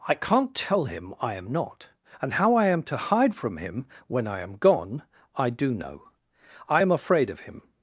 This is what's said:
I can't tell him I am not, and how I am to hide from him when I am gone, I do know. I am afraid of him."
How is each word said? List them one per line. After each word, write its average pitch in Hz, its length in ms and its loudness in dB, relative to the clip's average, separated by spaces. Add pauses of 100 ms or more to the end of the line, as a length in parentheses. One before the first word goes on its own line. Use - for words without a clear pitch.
I 156 80 2
can't 262 400 0
tell - 300 0
him 87 360 -10
I 113 140 -4
am 95 160 -10
not, - 380 -6 (320)
and 135 120 -4
how 214 220 2
I 220 120 4
am 175 160 2
to 135 140 -4
hide 226 380 2
from 101 220 -6
him 90 280 -8 (220)
when 117 200 -2
I 98 140 -6
am 98 160 -12
gone, 120 460 2 (320)
I 127 140 0
do 127 240 -2
know. 71 360 -10 (580)
I 156 160 4
am 190 100 4
afraid 151 380 4
of 80 120 -10
him." - 220 -16 (200)